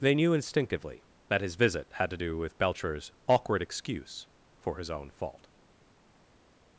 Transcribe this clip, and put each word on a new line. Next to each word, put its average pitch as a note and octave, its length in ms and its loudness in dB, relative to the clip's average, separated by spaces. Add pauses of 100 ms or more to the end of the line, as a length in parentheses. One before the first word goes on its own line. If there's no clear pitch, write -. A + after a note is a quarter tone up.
They C3+ 140 4
knew E3 180 4
instinctively F#2 680 -2 (260)
that G2+ 120 2
his F#2+ 120 -4
visit E2 400 2
had F#2 160 0
to F2+ 80 -6
do E2+ 240 -2
with D#2+ 180 -4
Belcher's F2 540 -2 (160)
awkward A2 340 4
excuse - 680 -8 (280)
for E2 220 -6
his E2 120 -10
own C#2+ 200 -8
fault. - 380 -10 (1300)